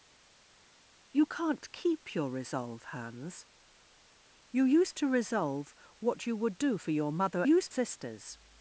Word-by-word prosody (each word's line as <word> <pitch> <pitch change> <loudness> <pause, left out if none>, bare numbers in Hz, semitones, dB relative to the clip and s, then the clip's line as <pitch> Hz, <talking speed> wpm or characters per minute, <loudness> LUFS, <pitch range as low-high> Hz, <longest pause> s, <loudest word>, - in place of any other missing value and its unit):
"You 300 +2 +6
can't 320 -2 -3
keep 330 -9 -2
your 155 -7 -1
resolve, 125 -2 -6
Hans. 125 +8 -10 1.0
You 260 +1 +4
used 320 +8 +5
to 290 - +2
resolve 210 - 0 0.3
what 240 +2 -1
you 235 -1 -1
would 225 -3 -1
do 275 -7 +2
for 160 - -5
your 150 -1 +1
mother 180 +2 +1
used 335 - +5
sisters." 130 - -5
205 Hz, 135 wpm, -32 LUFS, -, 1.0 s, You